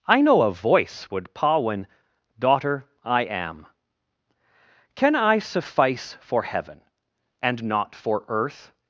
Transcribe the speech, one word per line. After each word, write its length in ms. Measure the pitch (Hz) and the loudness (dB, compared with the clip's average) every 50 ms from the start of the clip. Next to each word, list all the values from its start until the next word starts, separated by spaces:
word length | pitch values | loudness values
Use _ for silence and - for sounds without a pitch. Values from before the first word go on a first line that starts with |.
| _ | _
I 140 | - 220 269 | 2 4 4
know 220 | 294 302 262 175 | 6 6 6 4
a 100 | 120 107 | 4 2
Voice 580 | 90 85 - 113 170 175 87 - - - - - | -2 -2 0 2 2 2 2 -2 -10 -18 -14 -8
would 240 | 101 95 90 - _ | -8 -8 -8 -8 _
pawin," 540 | - - 147 160 160 123 110 104 98 95 _ _ _ _ _ _ _ _ _ _ - | -2 0 0 2 0 0 -2 -4 -4 -8 _ _ _ _ _ _ _ _ _ _ -2
Daughter, 460 | 123 127 139 135 143 143 143 139 131 _ _ _ | 2 2 2 2 2 -4 -6 -6 -8 _ _ _
I 220 | _ 120 123 123 120 | _ -2 -2 -2 -2
AM. 420 | - 104 92 87 82 82 78 80 - _ _ _ _ _ _ _ _ _ _ _ _ _ _ _ _ _ _ _ _ _ _ _ _ _ | -2 -4 -6 -6 -8 -10 -14 -20 -20 _ _ _ _ _ _ _ _ _ _ _ _ _ _ _ _ _ _ _ _ _ _ _ _ _
Can 220 | - 254 285 302 | 0 2 2 2
I 220 | 277 220 214 220 214 | 2 2 4 2 2
suffice 800 | - - - 185 - - - - 139 131 131 120 - - - - | 0 -2 -4 -4 -4 -2 2 2 2 2 0 -4 -10 -16 -18 -20
for 220 | - - 123 117 | -10 -2 -2 -2
Heaven, 400 | 107 - - 90 80 - 76 73 _ _ _ _ _ _ _ _ _ _ _ _ | -2 -2 -6 -6 -6 -6 -20 -20 _ _ _ _ _ _ _ _ _ _ _ _
and 220 | 127 123 123 117 | -4 -4 -4 -4
not 340 | 113 110 107 104 101 - - | -4 -2 -2 -2 -2 -4 -10
for 300 | - - 120 107 101 - - | -10 -4 -4 -4 -4 -4 -4
earth 440 | 113 107 117 143 - - - - _ _ _ | -4 -4 -4 -4 -8 -14 -20 -20 _ _ _